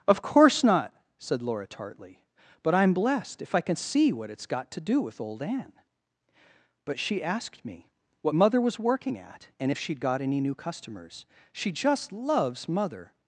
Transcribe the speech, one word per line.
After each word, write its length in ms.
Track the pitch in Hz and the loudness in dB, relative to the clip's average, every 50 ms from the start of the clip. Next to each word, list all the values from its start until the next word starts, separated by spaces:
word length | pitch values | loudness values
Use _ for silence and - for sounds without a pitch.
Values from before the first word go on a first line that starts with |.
| _ | _
"Of 140 | - 196 - | 4 2 2
course 420 | - - - 285 302 285 - - - | 2 4 8 8 8 8 8 6 4
not," 300 | 233 190 160 107 - _ _ _ _ _ | 6 4 4 2 -2 _ _ _ _ _
said 240 | _ - - 147 123 | _ -4 -2 -2 -2
Laura 260 | 120 120 113 104 98 | 0 -4 -4 -4 -6
tartly. 580 | - - - 107 101 107 - 98 90 95 _ _ _ _ _ _ _ _ _ - | -10 -12 -12 -12 -12 -12 -14 -18 -20 -20 _ _ _ _ _ _ _ _ _ 0
"But 120 | 156 170 | 2 4
I'm 180 | 185 196 190 | 6 6 6
blessed 500 | 180 185 202 254 285 233 - - - - | 4 2 2 0 0 -2 -4 -8 -14 -14
if 120 | - - - | -8 0 0
I 80 | 180 | 0
can 140 | - - 170 | 0 0 -4
see 360 | - - - - 277 311 277 | -4 -4 -2 2 2 2 4
what 200 | 156 113 110 107 | 2 -2 -6 -10
it's 160 | 107 - - | -10 -14 -8
got 240 | _ 135 127 127 _ | _ -6 -6 -6 _
to 100 | - 180 | -12 -10
do 200 | 160 175 233 285 | -4 -2 0 0
with 200 | - 110 - - | -2 -4 -8 -8
old 220 | 117 107 107 110 139 | -10 -10 -8 -8 -6
Anne." 300 | 180 254 262 - - _ _ _ _ _ _ _ _ _ _ _ _ _ _ _ _ _ _ _ _ _ _ _ | -6 -6 -6 -8 -12 _ _ _ _ _ _ _ _ _ _ _ _ _ _ _ _ _ _ _ _ _ _ _
"But 140 | - 135 - | -8 -8 -6
she 240 | - - 208 185 - | -4 -4 -4 -2 -2
asked 420 | 160 190 233 - - - - _ | -2 -4 -4 -6 -12 -18 -14 _
me... 260 | 117 90 82 - _ _ _ _ _ _ _ | -14 -14 -14 -20 _ _ _ _ _ _ _
what 140 | - 156 | -2 0
mother 280 | 151 160 196 214 226 247 | 4 6 4 6 6 4
was 180 | 240 240 - - | 2 0 -2 0
working 400 | 220 233 262 262 - 175 123 95 | -2 -2 -2 0 -2 -6 -8 -6
at 300 | 90 87 - - - - _ _ | -10 -16 -20 -20 -20 -20 _ _
and 100 | 135 131 | -2 -2
if 100 | 143 - | -2 -2
she'd 200 | - - 160 127 | -4 -8 -6 -4
got 220 | 143 131 127 135 | -2 -2 -2 -2
any 200 | 139 135 139 139 | -2 -2 -2 -2
new 140 | 139 139 139 | -2 -2 -4
customers. 720 | - - 170 170 - - 131 110 92 85 82 - - - _ _ _ _ _ | -6 -8 -10 -10 -10 -14 -14 -14 -14 -16 -18 -20 -20 -20 _ _ _ _ _
She 200 | _ - - 208 | _ -6 -6 -4
just 400 | 160 - - 277 285 - - - | -4 0 2 2 2 0 -2 -12
loves 560 | 185 214 247 285 311 254 151 127 123 - - - | -12 -8 -4 0 0 2 2 0 -2 -6 -6 -4
mother." 460 | 165 196 208 170 113 92 87 - _ _ _ | -2 -2 -2 -4 -6 -12 -16 -18 _ _ _